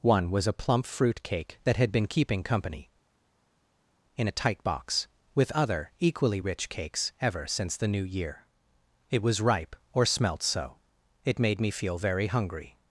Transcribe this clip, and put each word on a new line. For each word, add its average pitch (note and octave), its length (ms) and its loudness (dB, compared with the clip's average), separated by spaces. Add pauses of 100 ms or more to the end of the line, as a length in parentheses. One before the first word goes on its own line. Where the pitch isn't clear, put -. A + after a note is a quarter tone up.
One F#2+ 300 4
was G2 160 2
a G#2 60 2
plump B2 340 2
fruit - 340 0
cake - 440 -6
that A#2+ 100 4
had A#2+ 160 2
been G#2+ 160 2
keeping A#2 340 0
company, D#2 480 -4 (1300)
in A2+ 120 0
a G2+ 60 0
tight - 320 -2
box, - 460 -4 (260)
with C3+ 160 2
other G#2+ 480 -2
equally B2+ 400 2
rich F#2 320 -4
cakes - 500 -6
ever F2 280 -2
since - 280 -4
the A2 120 -2
New G2+ 160 0
Year. F#2 420 -6 (640)
It A2 140 2
was G#2+ 180 2
ripe, G#2+ 340 0 (180)
or B2 120 4
smelt F2+ 380 0
so. - 320 -4 (480)
It - 160 -2
made G#2+ 200 2
me G#2+ 120 0
feel F2+ 260 -4
very G2 300 0
hungry. F2 480 -4 (140)